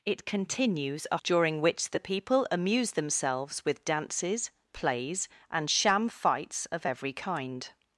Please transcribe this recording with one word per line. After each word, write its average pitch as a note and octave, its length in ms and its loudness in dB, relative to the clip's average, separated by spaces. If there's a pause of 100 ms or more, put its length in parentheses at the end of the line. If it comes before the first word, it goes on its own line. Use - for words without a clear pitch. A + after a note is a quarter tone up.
It - 200 -2
continues F#3 840 0
a E3 100 2
during D#3+ 400 4
which - 280 2
the - 100 -2
people A3 520 0
amuse G3+ 400 2
themselves C#3+ 720 -2
with D3 220 -2
dances, F3 640 -2 (240)
plays, C#3 540 -2 (220)
and D#3 200 -2
sham G#3+ 400 4
fights - 560 -2
of - 180 -6
every C3+ 300 -2
kind. C3 560 -6 (280)